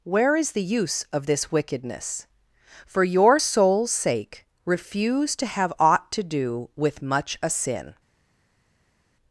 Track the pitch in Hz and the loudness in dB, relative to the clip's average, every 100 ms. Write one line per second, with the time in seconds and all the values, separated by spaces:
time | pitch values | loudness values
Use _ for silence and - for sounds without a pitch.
0 | 175 196 262 311 302 214 180 233 165 - | 0 2 2 2 0 -4 -2 -2 -2 -4
1 | - 147 139 143 - 156 147 127 123 104 | -4 -6 0 -2 0 -2 -2 -6 -8 -10
2 | - - - _ _ _ _ - - 190 | -10 -12 -14 _ _ _ _ -20 -6 0
3 | 185 180 208 294 - 226 190 196 233 - | 2 6 6 6 2 2 4 4 0 -2
4 | 170 117 104 - _ _ - 175 - 202 | -2 -2 -6 -18 _ _ -4 -4 -2 -4
5 | 220 262 294 - 226 202 180 - 160 175 | 0 0 -2 -4 -6 -2 -4 2 4 4
6 | - - 175 151 127 120 120 - 147 - | 0 -6 -4 -2 -2 -4 -8 -2 -2 -2
7 | 135 139 - - 156 - 139 107 67 - | -2 -2 -2 -6 -4 -4 -4 -6 -8 -20
8 | _ _ _ _ _ _ _ _ _ _ | _ _ _ _ _ _ _ _ _ _
9 | _ _ _ | _ _ _